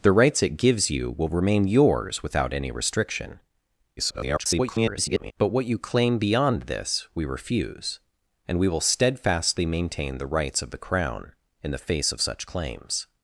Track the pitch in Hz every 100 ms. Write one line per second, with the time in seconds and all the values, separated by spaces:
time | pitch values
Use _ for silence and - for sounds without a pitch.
0 | 101 98 135 - 85 78 123 113 - 69
1 | 62 71 80 85 95 104 98 117 143 117
2 | 95 - - 76 64 69 67 58 - -
3 | 104 - - - _ _ _ _ _ -
4 | - - 64 73 - 87 127 113 113 98
5 | - - - - 101 120 120 113 - 123
6 | 120 117 104 113 143 104 64 55 - -
7 | - 85 73 65 - 120 60 - - -
8 | _ _ _ _ - 87 95 82 - -
9 | 127 135 101 85 - - 82 82 85 -
10 | 69 65 67 80 71 - - 71 - 92
11 | 76 52 50 _ _ _ 76 67 - 80
12 | - - - - - 92 73 55 - -
13 | - _